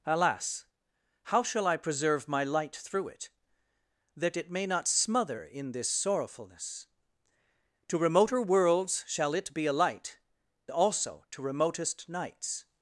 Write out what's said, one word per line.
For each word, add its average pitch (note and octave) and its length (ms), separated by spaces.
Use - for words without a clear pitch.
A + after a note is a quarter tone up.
Alas, D#3+ 600
how A#3 200
shall G#3+ 240
I E3+ 100
preserve D3+ 500
my C#3 160
light D3 320
through - 340
it! - 200
That E3+ 200
it E3+ 140
may F#3 160
not F#3 220
smother F#3+ 560
in C3+ 280
this A#2+ 180
sorrowfulness! A2+ 1000
To F3 100
remoter F#3 440
worlds F#3 680
shall D3 260
it F3+ 200
be D#3 120
a D3 80
light, C#3+ 440
also D3+ 600
to - 100
remotest D#3 680
nights! - 580